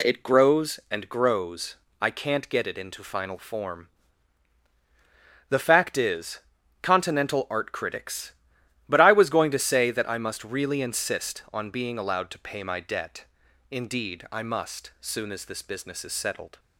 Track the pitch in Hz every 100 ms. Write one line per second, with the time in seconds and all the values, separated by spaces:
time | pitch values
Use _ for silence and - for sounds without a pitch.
0 | 120 120 - 131 135 156 156 - _ 104
1 | 95 120 123 107 87 87 - - _ _
2 | 110 - 147 143 - 120 104 95 95 -
3 | 98 101 95 92 - 110 98 85 87 _
4 | _ _ _ _ _ _ _ _ _ _
5 | _ _ - - _ 135 - 165 180 139
6 | 113 85 - - _ _ _ _ - 185
7 | 180 147 143 139 - 110 - - 95 -
8 | - - - _ _ _ _ _ - 147
9 | 175 208 175 160 156 135 - 131 120 120
10 | 117 117 113 110 107 131 139 143 123 117
11 | - 110 - - - 107 104 123 123 117
12 | 98 92 90 - - 104 95 90 85 98
13 | 82 - - _ _ _ _ 131 117 123
14 | 104 85 - 110 113 113 82 - - _
15 | - 117 104 98 - 95 - 98 - 87
16 | 90 - 107 95 85 - _